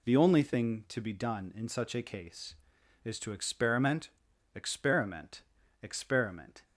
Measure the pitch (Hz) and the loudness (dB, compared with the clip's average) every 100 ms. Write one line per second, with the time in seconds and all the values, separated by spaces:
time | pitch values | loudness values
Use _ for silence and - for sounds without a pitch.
0 | - 127 175 160 139 123 117 110 - - | 6 6 8 6 4 0 0 -2 -6 -8
1 | 110 98 123 107 92 92 113 - 117 123 | -6 -4 -4 -4 -8 -8 -6 -4 -4 -4
2 | 117 101 85 - - - _ _ _ _ | -6 -10 -12 -14 -16 -18 _ _ _ _
3 | 113 107 113 101 - - 117 120 139 156 | -10 -8 -8 -6 -6 0 2 4 2 0
4 | - _ _ _ _ - - - 143 170 | -6 _ _ _ _ -10 -8 -2 2 2
5 | 104 82 71 - _ _ _ _ 101 - | 0 -6 -14 -20 _ _ _ _ -12 -12
6 | - 131 110 85 62 - _ | 0 0 0 -6 -16 -20 _